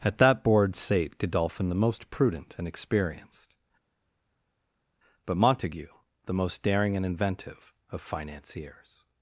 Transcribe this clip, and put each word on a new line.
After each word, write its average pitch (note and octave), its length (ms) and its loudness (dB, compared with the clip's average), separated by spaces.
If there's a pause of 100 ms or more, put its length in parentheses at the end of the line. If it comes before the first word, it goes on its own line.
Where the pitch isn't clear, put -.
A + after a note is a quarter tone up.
At G#2+ 140 0
that C3 260 6
Board G#2 320 4
sate E2+ 440 -2
Godolphin F2+ 500 0
the F2 60 0
most A2 340 0
prudent - 480 -2
and F2 100 -8
experienced, - 880 -4 (1700)
but F2 120 -4
Montague F#2 500 0 (400)
the F#2+ 60 -6
most F#2 300 -2
daring G2+ 340 2
and F#2 100 -2
inventive F#2 680 -6 (180)
of F#2 100 -10
financiers. D2+ 1040 -12 (160)